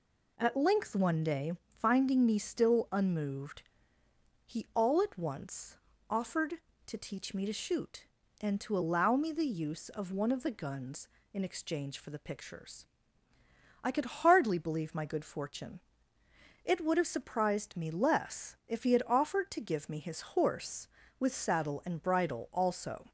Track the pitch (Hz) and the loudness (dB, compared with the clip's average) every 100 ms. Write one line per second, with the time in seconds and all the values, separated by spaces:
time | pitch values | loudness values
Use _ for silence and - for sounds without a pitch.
0 | _ _ _ - 233 269 311 415 427 202 | _ _ _ 0 0 4 4 4 2 2
1 | 185 160 160 139 147 175 _ - 220 254 | 2 2 0 0 -2 -6 _ -2 4 4
2 | 269 262 233 214 - - 226 233 - 202 | 4 4 4 4 -2 2 4 4 2 0
3 | 190 165 143 135 143 - _ _ _ _ | 2 0 -2 -6 -10 -14 _ _ _ _
4 | _ _ _ _ _ 233 - 226 226 311 | _ _ _ _ _ -8 -4 0 4 4
5 | 415 - 165 135 - - - - _ _ | 0 -2 -6 -6 -12 -14 -16 -20 _ _
6 | _ 220 240 320 302 330 _ _ - 208 | _ -4 -2 -2 -2 -6 _ _ -12 -12
7 | - 190 - 196 196 214 - 339 - - | -10 -10 -6 -4 -4 -4 -2 -2 -4 -14
8 | - _ _ _ 208 202 - 202 165 170 | -20 _ _ _ -4 -2 0 0 2 4
9 | 190 262 320 311 302 170 151 160 - - | 4 4 0 -2 -2 -2 -4 -6 -10 -8
10 | 180 190 220 262 294 214 143 135 127 143 | -6 -2 0 0 -4 -6 -8 -6 -8 -12
11 | - _ _ 196 185 - - 151 139 - | -16 _ _ -6 -6 -8 -6 -6 -6 -10
12 | - 147 - 139 - - - - - _ | -12 -12 -10 -10 -10 -16 -16 -20 -20 _
13 | _ _ _ _ _ _ - _ 247 277 | _ _ _ _ _ _ -20 _ -4 -2
14 | 254 - 330 370 226 175 160 156 156 165 | -6 4 8 8 8 0 0 -2 -2 -4
15 | 151 156 - - 143 - - - _ _ | -4 -4 -6 -8 -8 -10 -12 -14 _ _
16 | _ _ _ _ - _ - 359 311 320 | _ _ _ _ -20 _ 0 0 4 2
17 | 330 285 - - 214 208 - 175 160 165 | 2 -4 -4 0 2 0 -4 -6 -4 0
18 | 269 302 - - - - _ 226 247 240 | 2 2 0 -12 -14 -20 _ -2 4 4
19 | - 247 302 392 370 - 214 156 - 156 | 6 2 4 -2 -2 -8 -4 -4 -4 -8
20 | 175 160 - - 302 - - - - _ | -8 -10 -4 2 2 0 -8 -12 -16 _
21 | - _ 262 - - 170 151 143 180 170 | -20 _ -2 -2 0 0 0 -4 -6 -4
22 | 185 180 170 120 - 180 185 175 - - | 2 2 2 -2 -4 0 0 0 -8 -10
23 | - | -10